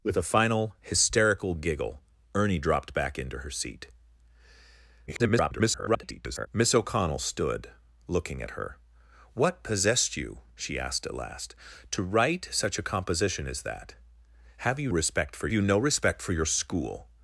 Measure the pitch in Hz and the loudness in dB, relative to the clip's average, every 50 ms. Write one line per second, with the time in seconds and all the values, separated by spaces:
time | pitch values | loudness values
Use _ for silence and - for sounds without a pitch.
0 | _ 107 95 101 90 - - 110 113 113 113 110 110 107 - _ - - - - | _ 0 0 0 0 4 4 4 6 6 4 2 0 -2 -6 _ -8 -2 2 2
1 | - - - 117 110 110 101 - - 95 87 80 76 85 76 67 64 55 - - | 2 4 6 6 6 6 4 4 0 -2 -2 -2 -2 -2 -2 0 -2 -6 -6 -10
2 | _ _ _ _ _ _ - 98 104 101 92 80 69 80 78 71 - - - 76 | _ _ _ _ _ _ 0 0 2 2 2 2 2 2 2 2 0 -2 -2 -2
3 | 71 67 - - 65 65 - 65 67 67 - - - 62 50 - - - - - | -2 -2 -4 -6 -8 -8 -8 -8 -8 -8 -8 -8 -8 -8 -10 -14 -18 -18 -20 -20
4 | - - _ _ - _ _ _ - - - - - - - - - - - - | -20 -20 _ _ -20 _ _ _ -20 -20 -20 -20 -20 -20 -20 -20 -20 -20 -20 -18
5 | - - 80 - 120 110 110 - 80 69 64 - 110 113 - - - - 113 - | -14 -12 0 2 2 4 4 4 2 0 2 2 2 2 2 -2 2 0 0 0
6 | - - - - - - - - - - - 104 117 - - 120 107 - - 113 | 0 -12 -14 -10 -10 -10 -8 -8 -8 -4 0 2 2 6 4 4 2 2 0 0
7 | 95 80 71 69 - - - - 82 69 57 53 - - - _ _ _ _ _ | 0 0 0 -2 -4 -6 -2 -2 -2 0 -2 -4 -6 -12 -20 _ _ _ _ _
8 | - - 87 85 - - 67 64 57 50 - - 50 50 - - _ _ _ - | -8 -2 -2 -2 -2 -4 -8 -8 -8 -10 -8 -10 -10 -10 -12 -18 _ _ _ -20
9 | _ _ - - - - _ 117 139 185 175 - - - 110 98 95 147 131 - | _ _ -20 -20 -20 -12 _ 2 2 2 2 -4 -4 -4 -2 2 4 4 4 4
10 | - - - - 64 53 50 - - - - - - - 76 64 64 65 - - | 0 0 -2 -6 -8 -8 -10 -16 -18 -20 -12 -10 -8 -6 -6 -6 -4 -4 -6 -6
11 | - - - 62 62 - - - - - - - - - - - - - - - | -6 -6 -8 -8 -8 -10 -10 -14 -14 -16 -16 -20 -20 -20 -20 -20 -10 -6 -4 -2
12 | 95 90 101 113 117 147 175 180 - - - - - 104 - - 95 - - 95 | -2 2 4 4 4 4 2 -4 -6 -6 -4 -2 -2 -2 -2 -4 -4 -2 -4 -2
13 | 90 - 90 82 101 95 - - 71 65 64 - - 57 55 - - - - - | -2 -2 0 2 2 0 0 -2 -6 -6 -8 -6 -8 -8 -10 -10 -14 -18 -20 -20
14 | - - - - - _ - - - - - - - 117 131 143 147 127 87 82 | -20 -20 -20 -20 -20 _ -20 -20 -20 -20 -18 -4 -2 -2 -2 0 -2 0 0 2
15 | 80 - - 92 82 - - - - 73 113 107 98 98 98 104 127 151 - - | 0 2 0 0 -2 -2 -4 -6 -4 0 2 2 4 6 4 4 4 2 0 2
16 | - 95 82 - - - 90 80 80 - - - - - 95 85 65 53 50 - | 2 2 0 0 -4 -2 0 0 0 0 0 -2 -2 -2 -2 -2 -2 -4 -8 -10
17 | - - - _ | -14 -20 -20 _